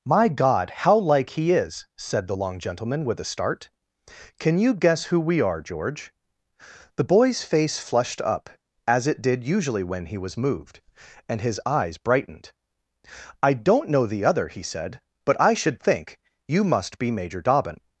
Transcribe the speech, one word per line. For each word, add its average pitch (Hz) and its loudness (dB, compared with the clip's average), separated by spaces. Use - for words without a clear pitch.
"My 208 4
God, 123 2
how 202 4
like 147 2
he 160 -2
is!" 104 -2
said - -4
the 98 -4
long 95 -4
gentleman 117 -4
with 113 -2
a 73 -8
start. - -6
"Can 165 2
you 233 2
guess 165 2
who 175 0
we 165 0
are, 87 0
George?" 92 -8
The 156 0
boy's 226 4
face 156 0
flushed - -2
up, - -4
as 120 2
it 139 -2
did 127 0
usually 139 0
when 87 -6
he 101 -8
was 92 -6
moved, 117 -6
and 113 -4
his 113 -4
eyes 120 -2
brightened. 117 -2
"I 139 4
don't 180 2
know 135 2
the 101 -4
other," 123 2
he 92 -14
said, - -10
"but - 0
I 202 6
should 156 -2
think - -2
you 180 2
must 127 0
be 120 -2
Major 90 -6
Dobbin." 123 0